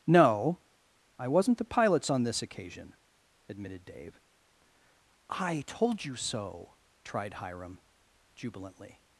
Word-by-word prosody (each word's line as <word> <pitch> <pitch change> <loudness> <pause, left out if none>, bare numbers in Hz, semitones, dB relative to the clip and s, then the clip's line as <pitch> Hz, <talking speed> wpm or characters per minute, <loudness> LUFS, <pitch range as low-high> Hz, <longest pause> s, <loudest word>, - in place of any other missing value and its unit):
"No, 160 - +7 0.6
I 125 - -6
wasn't 190 - +4
the 235 - -4
pilots 215 -10 +3
on 130 -3 +2
this 115 -2 -1
occasion," - - -13 0.5
admitted 95 -3 -13
Dave. - - -17 1.1
"I 170 -6 -3
told 225 -4 -1
you 135 -4 -8
so!" 100 -7 -6 0.3
tried - - -7
Hiram, 90 0 -12 0.6
jubilantly. 95 -5 -13
125 Hz, 110 wpm, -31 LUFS, -, 1.1 s, No